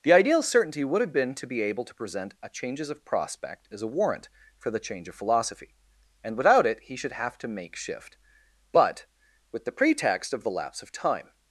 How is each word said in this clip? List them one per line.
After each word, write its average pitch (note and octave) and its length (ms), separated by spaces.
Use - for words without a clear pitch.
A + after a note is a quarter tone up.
The D#3+ 100
ideal C4 280
certainty D#3 420
would D3+ 180
have F#3+ 120
been C3 220
to C3+ 120
be B2 140
able G#2 240
to - 80
present G2 480
a A2 80
changes C#3 400
of - 160
prospect - 680
as G#2 100
a A2 60
warrant C#3 420
for - 140
the G#2+ 80
change F2+ 280
of F2+ 80
philosophy, A2 600
and A2 140
without G3+ 280
it A2 160
he - 140
should B2 160
have A#2+ 280
to - 80
make F#2+ 280
shift - 420
but G2+ 340
with - 140
the A#2+ 60
pretext E3+ 600
of A#2 100
the A#2 60
lapse E2 320
of - 100
time. B2 400